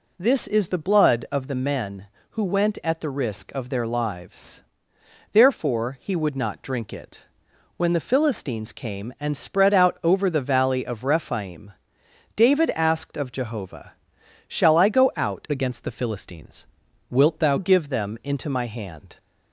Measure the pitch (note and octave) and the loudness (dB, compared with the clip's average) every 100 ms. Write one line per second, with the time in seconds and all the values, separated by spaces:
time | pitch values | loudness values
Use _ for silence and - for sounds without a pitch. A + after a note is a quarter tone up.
0 | _ _ F#3 C4 - G#3+ F3+ F3 F3+ G#3 | _ _ 0 0 2 0 0 -4 2 4
1 | E3 A#2+ A#2+ C#3+ C3 B2+ C3+ C#3 G2+ G2 | 6 4 -2 -6 -4 -4 -2 -2 -4 -8
2 | G2 _ _ - G3 G3 G#3+ - D#3+ E3 | -14 _ _ -4 -2 0 0 -2 -4 -4
3 | D#3 C3+ A#2+ G2+ - C3+ B2 B2+ A#2 A#2+ | -4 -2 -4 -4 -8 -8 -4 -4 -2 -2
4 | A#2 F2+ F#2+ - - - _ _ _ _ | -2 -6 -12 -18 -20 -20 _ _ _ _
5 | _ - _ G#3 C4 - D3+ A#2 A#2+ C3+ | _ -20 _ 6 6 4 0 0 -2 -6
6 | - F3+ D3+ C3+ A2+ D#2+ - B2+ A2 F2 | -4 -2 -2 -2 -4 -4 -4 -4 -4 -10
7 | - - _ _ _ _ _ _ E3+ E3+ | -12 -20 _ _ _ _ _ _ 0 0
8 | - C4+ D#4 A3+ - A2+ A2 - A#2 G2 | 2 2 4 0 -4 -6 -6 -8 -8 -6
9 | G#2 - D3 C#3+ - G3 G3 G3 F3+ - | -8 -6 -4 -4 -4 2 4 6 4 2
10 | E3 F#3 F#3+ D#3 B2+ C3 C3 C3 - A2+ | 0 2 2 0 0 2 2 0 -2 -4
11 | B2+ D#3+ - A#2 G2 E2 F#2+ - _ _ | 0 -2 0 -4 -4 -10 -16 -20 _ _
12 | _ _ _ - A#3+ C#4 D#4+ - D#3+ D#3+ | _ _ _ 2 4 4 0 2 0 0
13 | - D3+ C3 - A2+ A2+ F#2+ D2 - _ | -4 -8 -6 -6 -6 -6 -8 -12 -18 _
14 | _ _ _ _ _ - E3+ D#3+ G#3 C4 | _ _ _ _ _ 2 4 6 4 4
15 | C4 - A#2 G2 - C#3 C3 - C3 - | 2 2 -4 -4 -6 -4 -2 -4 -8 -4
16 | A#2+ G#2+ - E2 - - - _ _ _ | -4 -4 -8 -12 -14 -16 -16 _ _ _
17 | _ B2 C#3+ - D3+ C#3+ F#3 F#3 D3 B2+ | _ 2 2 4 0 0 2 2 2 -4
18 | G2+ A2+ C#3 C#3 D3+ C3 A#2+ A2 G2 D#2 | -4 -6 -6 -4 -4 -4 -4 -6 -8 -10
19 | E2 - _ _ _ | -16 -20 _ _ _